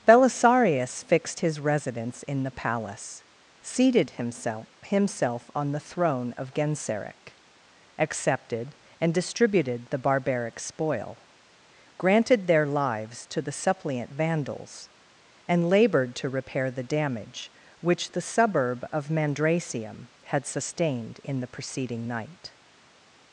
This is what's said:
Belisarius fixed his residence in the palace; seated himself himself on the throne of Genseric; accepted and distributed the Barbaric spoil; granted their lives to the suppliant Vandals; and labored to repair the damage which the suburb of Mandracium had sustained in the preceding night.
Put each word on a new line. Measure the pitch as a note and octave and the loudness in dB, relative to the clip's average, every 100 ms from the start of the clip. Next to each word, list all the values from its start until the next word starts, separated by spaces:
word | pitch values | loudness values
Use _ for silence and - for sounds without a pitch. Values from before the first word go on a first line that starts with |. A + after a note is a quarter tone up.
| - | 10
Belisarius | A#3+ C4 - A#3 B3+ A3 C#3 B2+ - | 10 8 6 4 6 4 2 -2 -8
fixed | - E3 - - | 2 2 2 -2
his | E3+ D3 | -2 0
residence | D3 D3 C3+ A#2 A#2 - | 0 0 -2 -6 -8 -8
in | - C#3 | -6 -4
the | C3+ - | -4 -4
palace; | B2+ A#2 G#2 G2+ - - _ _ _ _ | -2 -2 -6 -10 -16 -18 _ _ _ _
seated | - - C4 A#3+ D3 | -8 2 4 4 2
himself | - A#2+ A#2 B2 A2 - _ | -2 -6 -4 -6 -6 -12 _
himself | - G3 G3+ - C3 A#2+ - | -2 0 0 0 -2 -2 -8
on | D3 C#3+ | -6 -4
the | D3 | -4
throne | - F3 F3 B2+ B2 - | -8 -2 0 0 -4 -8
of | C3 | -8
Genseric; | D3+ D3+ D3+ - G#2 - - - _ _ _ _ _ _ - | -4 -2 -2 -4 -6 -8 -14 -20 _ _ _ _ _ _ -4
accepted | D#3 - - C3 - A#2 C3 - - - | -4 0 -2 -2 -4 -8 -8 -14 -20 -2
and | E3+ | 0
distributed | E3 E3+ - A#3 G3 B2+ A#2+ A#2+ | 0 -4 2 4 4 0 -6 -6
the | C#3 | -2
Barbaric | C#3 C3+ C3 B2 A#2 - | 2 2 0 -2 -4 -8
spoil; | - - D#3 A#2+ F#2+ A2+ - _ _ _ _ - - - | -14 -4 -2 -2 -6 -14 -20 _ _ _ _ -20 -20 -2
granted | F3+ G#3+ A3+ B3 F3+ | 4 4 6 2 4
their | D#3 | 4
lives | D3+ C#3+ C#3 A2 A2 A#2+ - | 4 0 0 -2 -6 -14 -8
to | - | -6
the | C#3+ | -6
suppliant | - - F#3+ D#3 B2+ A2+ | -2 -2 0 -2 -4 -6
Vandals; | C#3 D#3+ D#3+ C3 - - - - _ _ _ _ _ - | -2 0 0 -2 -8 -12 -18 -20 _ _ _ _ _ 0
and | F3 E3+ | 2 4
labored | G3 A3+ D#3 B2+ | 6 6 4 0
to | B2 C#3 | -4 -4
repair | C3 - C#3+ C3 | -4 -4 -4 -2
the | B2+ | -4
damage | B2 D3+ D3 A#2 G2 - - - - _ | -2 0 0 -4 -8 -14 -16 -20 -20 _
which | E3 F3 - | 0 0 0
the | F3+ | -6
suburb | - - A3+ E3 B2 B2 - | -2 2 2 2 0 -2 -4
of | D#3 C#3+ | -6 -2
Mandracium | D#3+ D3+ C#3+ D#3 E3+ - B2 G#2+ G#2 B2+ _ - | -2 0 0 2 0 -2 -8 -8 -14 -18 _ -4
had | C#3+ - | -4 -2
sustained | D3 - - E3 B2 A2+ A#2 | -8 -8 -2 -2 -2 -8 -12
in | - C3+ | -6 -6
the | B2 | -6
preceding | - - - B2 A#2 A#2 | -10 -10 -6 -6 -6 -6
night. | A#2+ A2 F3+ - - _ _ _ _ _ _ _ | -6 -8 -16 -20 -20 _ _ _ _ _ _ _